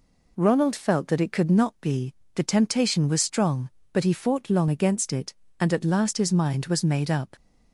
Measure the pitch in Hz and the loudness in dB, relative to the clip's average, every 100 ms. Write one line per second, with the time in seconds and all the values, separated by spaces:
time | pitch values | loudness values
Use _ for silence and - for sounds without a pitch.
0 | _ _ _ - 185 262 294 - - 160 | _ _ _ 0 2 4 2 -2 0 0
1 | - 160 165 - 165 185 240 _ 160 135 | 0 -2 0 0 2 2 2 _ -4 -4
2 | 127 _ - - - 208 220 247 233 180 | -6 _ -10 -6 0 0 2 0 0 0
3 | 147 156 - - 185 135 127 - - 190 | 0 0 -2 0 0 -2 -6 -14 -4 -2
4 | 185 175 247 269 - 190 156 147 190 202 | 0 0 -2 -4 0 0 2 0 0 0
5 | - 135 - - - _ 170 165 165 185 | -4 -6 -6 -18 -20 _ 0 0 0 0
6 | 214 - 185 180 156 135 156 175 165 143 | 0 -2 0 2 2 -2 -2 0 0 0
7 | 143 151 127 - _ _ _ | 0 -2 -4 -16 _ _ _